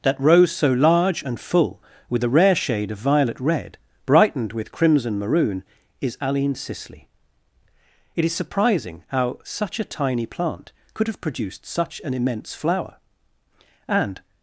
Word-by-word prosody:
That 135 0 +1
rose 170 +5 +7
so 145 -3 +2
large 170 +7 +3
and 125 -3 -5
full, 175 -4 +1 0.3
with 120 0 -1
a 120 - +2
rare 180 +8 +6
shade 110 - -2
of 105 - -7
violet 140 0 +2
red, 160 +3 -2 0.3
brightened 135 - +4
with 110 -1 -6
crimson 140 -10 +2
maroon, 100 - 0 0.4
is 125 -3 -3
Aline 140 0 0
Sisley. - - -10 1.1
It 165 - +1
is 165 0 0
surprising 170 - -1
how 130 -2 -1
such 210 0 -5
a 220 - -1
tiny 130 -8 -2
plant 170 +4 -5 0.2
could 220 - -1
have 225 - -6
produced 120 - -6
such 170 -1 -4
an 130 - -3
immense 125 -3 -3
flower! - - -2 0.9
And 95 -1 -1
140 Hz, 150 wpm, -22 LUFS, 120-165 Hz, 1.1 s, rose